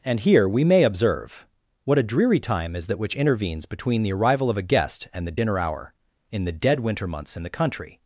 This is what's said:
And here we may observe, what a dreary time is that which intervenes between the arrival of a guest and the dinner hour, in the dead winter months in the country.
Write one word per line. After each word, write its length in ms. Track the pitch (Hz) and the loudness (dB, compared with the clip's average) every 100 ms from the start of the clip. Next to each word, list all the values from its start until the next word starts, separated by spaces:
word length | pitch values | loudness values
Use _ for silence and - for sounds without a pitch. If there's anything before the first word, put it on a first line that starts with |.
And 180 | 131 117 | -2 0
here 280 | 170 170 95 | 6 6 6
we 140 | 113 | 2
may 200 | 160 185 | 4 6
observe, 600 | 127 92 110 71 57 - - _ _ _ | 4 4 0 0 -8 -20 -20 _ _ _
what 140 | - 143 | 0 0
a 40 | |
dreary 360 | 110 120 247 175 | 2 0 2 2
time 360 | - 95 82 | 0 -4 -4
is 120 | 87 85 | -6 -6
that 100 | 87 | -4
which 180 | 104 | -4
intervenes 520 | 135 147 117 95 80 - | 0 0 2 -2 -4 -8
between 340 | - 127 117 | -6 -2 0
the 120 | 107 | 0
arrival 360 | 95 113 135 131 | 0 2 2 0
of 80 | 101 | -2
a 100 | 92 | 0
guest 400 | 131 73 - - | 0 0 -6 -6
and 140 | 90 85 | -8 -6
the 100 | |
dinner 240 | 82 110 95 | -2 0 0
hour, 340 | 82 71 64 _ _ _ _ | -2 -4 -12 _ _ _ _
in 140 | 104 | -4
the 80 | 87 | -4
dead 280 | 80 127 143 | 0 0 0
winter 260 | 113 104 95 | -2 -4 -6
months 280 | 76 73 | -6 -8
in 80 | - | -8
the 140 | 85 - | -8 -2
country. 380 | 147 - - - | -2 -2 -14 -16